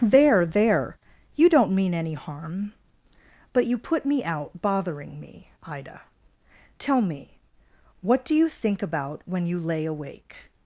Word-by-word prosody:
There, 235 -5 +6
there; 210 +6 +2 0.4
you 320 +3 +7
don't 260 - +5
mean 190 -2 +1
any 165 -2 -3
harm, 165 +8 -8 0.8
but 250 -1 +3
you 245 +1 0
put 325 +7 -2
me 280 -2 0
out, 165 +1 -6
bothering 175 -7 -3
me, - - -18
Ida. - - -12 0.8
Tell 270 -3 +2
me, 160 -10 -5 0.6
what 250 +7 +2
do 310 - -1
you 320 +1 +4
think 215 -9 -3
about 155 -6 -5
when 180 -1 -3
you 175 +1 -2
lay 160 -2 -3
awake? 150 -2 -10
190 Hz, 145 wpm, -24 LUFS, 160-245 Hz, 0.8 s, you